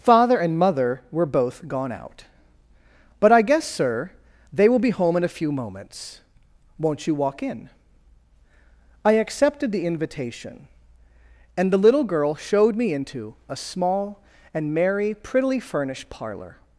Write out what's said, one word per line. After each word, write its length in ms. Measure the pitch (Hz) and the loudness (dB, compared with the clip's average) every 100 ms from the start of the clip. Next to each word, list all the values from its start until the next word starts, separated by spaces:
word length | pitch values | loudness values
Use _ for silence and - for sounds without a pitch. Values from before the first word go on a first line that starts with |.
"Father 380 | - 226 240 240 | 6 6 6 2
and 180 | 170 160 | 2 2
mother 460 | 190 139 123 123 _ | 2 2 -2 -4 _
were 160 | 156 165 | -4 0
both 400 | 135 123 - 151 | 0 0 -4 -8
gone 240 | 135 131 | -6 -6
out; 340 | 101 - - - _ _ _ _ _ _ _ _ _ | -8 -14 -20 -20 _ _ _ _ _ _ _ _ _
but 120 | 208 | 6
I 120 | 233 | 6
guess, 220 | 214 311 - | 6 0 0
sir, 420 | - 135 117 175 - _ _ _ | -2 -2 -2 -8 -16 _ _ _
they 160 | 147 208 | 2 4
will 100 | 247 | 4
be 120 | 233 | 0
home 260 | 190 175 175 | 2 0 2
in 80 | 175 | -2
a 20 | |
few 240 | - 156 | -4 -4
moments: 720 | 143 113 95 104 - - - _ _ _ _ _ - | -4 -6 -12 -16 -16 -18 -20 _ _ _ _ _ -4
won't 280 | 156 147 - | -4 -2 -4
you 80 | |
walk 300 | 147 139 139 | -2 -2 -4
in?" 260 | 139 113 - _ _ _ _ _ _ _ _ _ _ _ _ _ | -10 -10 -16 _ _ _ _ _ _ _ _ _ _ _ _ _
I 100 | 214 | 2
accepted 600 | 220 214 - 285 285 269 | 2 0 0 0 0 -4
the 120 | 196 170 | -2 -2
invitation, 840 | 165 160 - 123 - 107 - 143 - _ - _ _ _ - _ - | -4 -6 -6 -10 -10 -16 -18 -20 -20 _ -20 _ _ _ -20 _ -2
and 120 | 185 | 0
the 80 | 190 | 6
little 280 | 208 277 233 | 6 6 0
girl 280 | 165 147 | 0 0
showed 440 | 151 - 208 214 202 | -2 0 2 2 2
me 160 | 233 | -2
into 420 | 143 135 127 107 - - | -2 -6 -10 -12 -14 -14
a 80 | 135 | -12
small 680 | - 185 180 196 202 202 _ _ - | -10 -4 -2 -2 -6 -12 _ _ -10
and 200 | 160 151 | -6 -4
merry 400 | 156 185 202 208 | 0 0 0 -4
prettily 460 | 208 - 254 262 262 | -6 -2 0 0 -4
furnished 480 | - 151 135 131 - | -4 -6 -6 -8 -14
parlor. 520 | - 113 95 87 - _ | -12 -12 -12 -16 -20 _